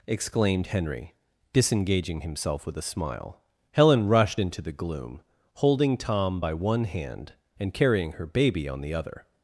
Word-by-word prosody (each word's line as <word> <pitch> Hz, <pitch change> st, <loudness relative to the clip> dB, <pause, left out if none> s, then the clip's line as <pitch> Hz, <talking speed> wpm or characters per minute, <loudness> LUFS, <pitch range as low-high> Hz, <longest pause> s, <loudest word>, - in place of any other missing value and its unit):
exclaimed 105 Hz, -4 st, 0 dB
Henry, 85 Hz, -8 st, -5 dB, 0.4 s
disengaging 95 Hz, -, +2 dB
himself 80 Hz, -3 st, -5 dB
with -, -, -8 dB
a -, -, -7 dB
smile. -, -, -7 dB, 0.3 s
Helen 145 Hz, -8 st, +7 dB
rushed 110 Hz, -1 st, +4 dB
into 90 Hz, -3 st, -2 dB
the 80 Hz, -, -8 dB
gloom, 70 Hz, -6 st, -9 dB, 0.3 s
holding 140 Hz, -2 st, +3 dB
Tom 95 Hz, -5 st, -2 dB
by 85 Hz, -2 st, -3 dB
one 110 Hz, +8 st, 0 dB
hand 85 Hz, -, -8 dB, 0.3 s
and 100 Hz, -2 st, -5 dB
carrying 105 Hz, -, +2 dB
her 80 Hz, -, -10 dB
baby 105 Hz, -, +1 dB
on 70 Hz, 0 st, -7 dB
the 75 Hz, +3 st, -7 dB
other. 80 Hz, -1 st, -8 dB
95 Hz, 155 wpm, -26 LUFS, 80-115 Hz, 0.4 s, Helen